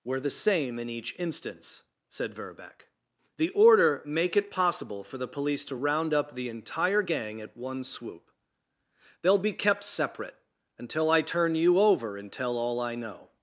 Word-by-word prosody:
"Were 130 +2 -3
the 145 +2 -2
same 140 - +1
in 120 0 -6
each 115 -1 -4
instance," 170 -3 -3 0.2
said - - -5
Verbeck. - - -13 0.5
"The 320 +1 +1
order 415 - +6
make 165 +5 -1
it 205 0 +1
possible 175 - -1
for 100 +7 -11
the 125 -1 -5
police 145 +1 -1
to 140 - -6
round 150 +4 0
up 145 -1 -1
the 125 0 -5
entire 180 - -1
gang 110 - -3
at 110 - -13
one 130 +2 -6
swoop. - - -4 0.9
They'll 190 +3 +5
be 210 +2 -1
kept 205 0 +1
separate 205 - 0 0.4
until 155 +6 -1
I 160 0 +5
turn 170 0 0
you 175 +3 +4
over 180 - +3
and 100 0 -11
tell 125 +1 -2
all 120 0 -2
I 120 -1 -3
know. 115 -3 -10
145 Hz, 175 wpm, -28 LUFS, 120-180 Hz, 0.9 s, order